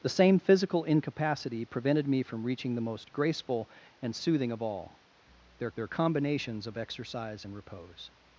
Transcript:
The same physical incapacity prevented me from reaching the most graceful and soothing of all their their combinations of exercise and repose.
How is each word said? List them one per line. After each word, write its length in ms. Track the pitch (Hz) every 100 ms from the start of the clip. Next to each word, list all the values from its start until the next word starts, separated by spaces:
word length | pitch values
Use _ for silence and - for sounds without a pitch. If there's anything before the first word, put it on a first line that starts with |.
The 80 | 131
same 300 | - 190 190
physical 440 | - 190 190 175
incapacity 800 | 160 156 147 - 156 143 131 117
prevented 440 | 117 131 127 151 139
me 160 | 131
from 200 | 127 113
reaching 300 | 117 127 127
the 80 | 117
most 300 | 113 107 -
graceful 580 | - 151 156 - 120 107 - - _
and 140 | 123
soothing 360 | 110 - 156 123
of 100 | 113
all 380 | 113 98 82 - _ _ _ - - -
their 120 | 120 -
their 120 | 110
combinations 760 | - 165 151 143 143 - 110 107
of 100 | 110
exercise 720 | 113 - 117 123 113 104
and 100 | 101
repose. 580 | 101 - 95 87 87 - _ _